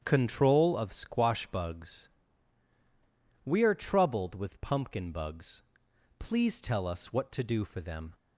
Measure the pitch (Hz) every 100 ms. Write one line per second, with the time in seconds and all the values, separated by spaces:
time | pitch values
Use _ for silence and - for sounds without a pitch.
0 | - 139 120 - 135 143 170 113 107 -
1 | - - 117 113 - 95 85 82 82 -
2 | - _ _ _ _ _ _ _ _ _
3 | _ _ _ _ 131 190 226 196 - 196
4 | 175 113 90 95 98 - - 139 131 104
5 | 90 80 78 80 - - _ _ _ _
6 | _ _ - 233 233 - - 110 90 87
7 | - 117 135 - 117 113 101 - 85 80
8 | 80 - _